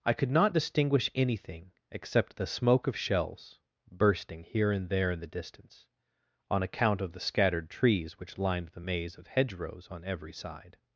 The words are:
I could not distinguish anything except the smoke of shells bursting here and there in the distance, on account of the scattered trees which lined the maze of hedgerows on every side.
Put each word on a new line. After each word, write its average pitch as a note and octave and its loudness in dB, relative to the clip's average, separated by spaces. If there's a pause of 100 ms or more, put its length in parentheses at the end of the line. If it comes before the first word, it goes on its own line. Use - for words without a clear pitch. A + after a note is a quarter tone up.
I A#2+ 2
could B2+ 0
not E3+ 4
distinguish C#3+ 2
anything G2+ -2 (200)
except - 0
the - -2
smoke B2 2
of B2+ -2
shells - -2 (320)
bursting F#2 2
here G#2+ 0
and F#2+ -2
there F#2+ 2
in F2 -2
the E2 -8
distance, - -12 (640)
on F#2+ 2
account G#2 0
of F2 -4
the F2 -12
scattered E2+ 0
trees F#2 2
which - -12
lined F2+ 0
the - -16
maze E2+ -4
of E2+ -20
hedgerows F2 -4
on E2+ -12
every E2+ -6
side. - -14 (180)